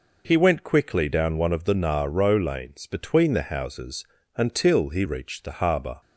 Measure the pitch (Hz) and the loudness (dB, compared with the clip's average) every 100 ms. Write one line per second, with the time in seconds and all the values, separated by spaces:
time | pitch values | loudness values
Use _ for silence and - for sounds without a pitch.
0 | _ _ - 165 185 160 - 151 - 92 | _ _ 0 4 6 4 2 2 2 -2
1 | 76 80 80 80 85 82 90 98 82 76 | 0 0 0 0 0 0 0 0 0 0
2 | 71 85 101 104 82 67 64 - - - | -2 0 2 2 0 -6 -10 -16 -12 -10
3 | - 156 165 113 71 71 64 - 62 - | 0 2 2 0 -2 -6 -6 -10 -12 -14
4 | - _ _ - 120 - 175 147 71 85 | -16 _ _ -4 -2 2 2 2 0 -2
5 | 95 67 - - - - 87 76 64 62 | -2 -4 -8 -14 -14 -2 0 0 -4 -12
6 | _ | _